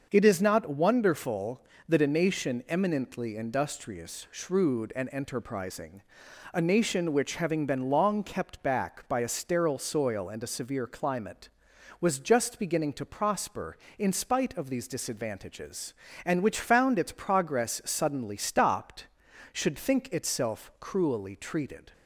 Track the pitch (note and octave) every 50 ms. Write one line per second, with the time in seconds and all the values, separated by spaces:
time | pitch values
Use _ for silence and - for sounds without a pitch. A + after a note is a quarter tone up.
0 | _ _ - G3+ G3 G#3+ G3 D#3+ G3+ G#3+ G#3 A3+ A3 D#3+ C#3+ C#3+ D#3+ G3 B3 B3
1 | G#3+ F#3+ D3+ - - C#3 A2 G2 G2 A2+ B2+ - _ _ - - - - D#3+ D#3
2 | D3 C#3+ D3 E3 F3+ G3 F3+ - - D3+ B2 A#2+ - - E3 F3+ G3 F3+ D#3+ C3+
3 | B2 - - - A#2+ A#2 G#2 G#2+ A2+ A2+ A2+ C3+ D3 D3 - - - A#2 G2+ E2+
4 | E2 E2 - - - - - - - - F3+ G3 F#3+ D3 B2+ A2+ A2 G#2+ - B2+
5 | C3 B2 - C3+ C#3+ - C3+ A#2+ - - A#2+ G2 F#2 F#2+ - - E2+ D#2 F2+ G#2
6 | _ _ - - - - - - - - - F3+ E3 E3+ F#3+ A#3 A3 - - F#3
7 | F3 E3 C#3+ C#3+ B2+ - - - E3+ D#3 D#3+ D#3 D3 C3 C#3 C3 B2+ C3 C#3 D3
8 | F#3 G#3 G#3 G#3 G3 - - G3 F3 - - - - C#3 C3 A#2 F#2 E2+ - -
9 | - _ C#3 B2 A#2+ A#2 - - - - F3 E3+ E3+ D#3+ C#3 B2 - - - D#3
10 | C#3 B2+ A2 G2+ F#2 F2+ G#2+ A2+ A#2+ A2+ - - C3 A#2 C#3 C3+ A#2+ - - -
11 | - C#3+ C3 B2 G#2 F2+ - _ - - _ _ _ _ _ - - - - _
12 | F3 F3 C#3+ C3+ C#3 - A3+ A#3+ - - - - G#3+ D#3+ E3 D#3+ D#3 D3 C3+ -
13 | C#3+ - - - G#3 G#3 G3+ - - - _ A#2 E2 E2 - _ - - - -
14 | G#3 F#3+ F3 - - _ B3+ C4 C4 - - F3 D3 C3 C3 A#2+ A2+ - C#3 B2
15 | - - A#2 G2+ A#2 A2 G2+ F#2 - F2 - - D#2 D2 D2 - - - - _
16 | - - - - - E3+ F3+ F3+ F#3 A3 - - - - A#3 A#3+ C4 C4+ B3+ -
17 | - - - - - - G3 F#3+ F3+ D3+ D3 B2 A#2 A2 - - - - - -
18 | D#3+ D3+ C#3+ C3+ A#2+ G2+ G#2 G2 - - - - A#3 D#3 G2 F#2+ - - - -
19 | - - _ _ _ _ - - - - - - - F3 C#3+ - - - C4+ B3+
20 | - - F#3 D3+ - - - - C3 A2+ G#2+ - - - _ _ - - - G3
21 | F3 D3+ B2 G#2+ F#2+ F#2+ G2+ - - - - D#3+ C#3 - D2+ D#2+ - - - _
22 | _